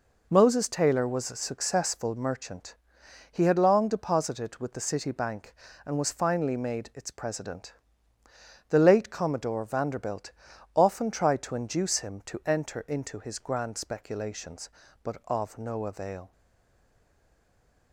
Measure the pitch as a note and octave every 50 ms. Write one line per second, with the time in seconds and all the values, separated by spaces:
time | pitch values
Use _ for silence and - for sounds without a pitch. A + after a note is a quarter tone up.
0 | _ _ _ _ _ _ E3 F#3 A3 B3 A#3 B3 A3 - - - E3+ D3 C3+ B2+
1 | B2 B2 B2+ B2+ B2 - A#2+ - - - C3 - - - - F#3 E3 - - _
2 | - A2+ A2+ A#2+ B2+ C3 C3 - - - G2 F2 - - - _ _ _ _ _
3 | - - - - - _ _ - E3+ F3 F3+ F3+ F3+ F#3+ G3 G#3 A3 G#3+ G#3+ G3+
4 | - - F3+ D#3+ D3+ - B2+ B2 A#2 A2+ - - B2 A#2+ - - - - - C#3+
5 | - C#3 B2 - B2 A#2 A2 G#2 - - _ _ - - - - - - C#3+ C#3+
6 | C#3+ - - - F3 E3+ F3 F3 D#3+ C3+ B2+ B2 B2 A#2+ A#2+ A#2 A2+ - _ C3+
7 | - - _ - - A#2 G#2+ - F#2+ G2+ F2 F2+ - - - _ _ _ _ _
8 | _ _ _ _ _ - - - - - - - _ _ - D3+ D#3+ F3 F#3+ A3+
9 | G#3+ - - - F#3 D#3 C#3+ A#2+ - A#2 A2+ A2 A2 G#2+ C3 C3 C#3+ D3 C3+ B2+
10 | - G#2+ G2+ F#2+ - - _ _ - - - - - _ _ D#3+ F3 G3 - -
11 | A#3 A3 - - F3+ D3+ C#3 B2+ - - C3 A#2+ A#2+ A2 - E3 F#3+ F#3 - -
12 | - G2+ G2 G2 - - - F2+ _ D#3 D#3 D#3 D3 - - A#2+ - - D3 C#3
13 | C3+ - - G2+ - A#2 G#2+ - _ - C3 B2 A#2+ A2+ G#2+ - - _ A2+ G#2
14 | _ - A2 G#2 G#2+ G#2+ G2+ - - - E2+ - - - _ - - - _ _
15 | _ A#2+ G#2+ - _ - A#2+ A2+ G#2+ - - - A2+ A#2 A2+ A2 G#2+ G#2 G2+ -
16 | F#2+ G2 G2 F2+ F2+ G2 _ _ _ _ _ _ _ _ _ _ _ _ _ _
17 | _ _ _ _ _ _ _ _ _ _ _ _ _ _ _ _ _ _